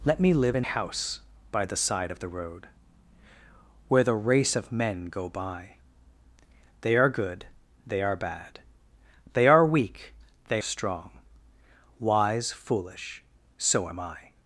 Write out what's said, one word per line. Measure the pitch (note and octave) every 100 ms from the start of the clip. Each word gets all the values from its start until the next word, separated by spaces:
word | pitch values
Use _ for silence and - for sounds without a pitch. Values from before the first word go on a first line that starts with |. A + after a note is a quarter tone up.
Let | B2+ D#3
me | F#3
live | D#3+ B2
in | C3
house | A#2+ A#2 F2+ - - - - - -
by | G#2+
the | F#2+ F#2+
side | - G2 F2
of | F2
the | F2+
road, | F2+ E2+ F2 - _ _ _ _ _ - - - - - - _
Where | C3
the | B2
race | A2 G#2+ C3+ C#3
of | B2 -
men | A#2 A2+ F#2 F2
go | F#2+ F2+
by | F#2+ F#2+ F2+ F#2 - _ _ _ _ - _ _ _ _ _
They | A2+ A#2
are | C3+
good, | B2+ F#2+ F2+ - - _ _ -
they | G2
are | G2 F#2
bad, | F2+ E2 - - - - _ _ _ - -
they | B2 B2+
are | D#3 D#3+
weak, | D#3 G#2 - - - - _ -
they | A2+
strong, | - - G2+ F2 E2+ - - - - - _ - _ _
Wise, | A2 G#2+ G#2 A#2 A#2
foolish | - - A2+ F2+ - - - _ _ _ _
so | - A2+ F#2
am | F2
I. | F2 D#2+ - _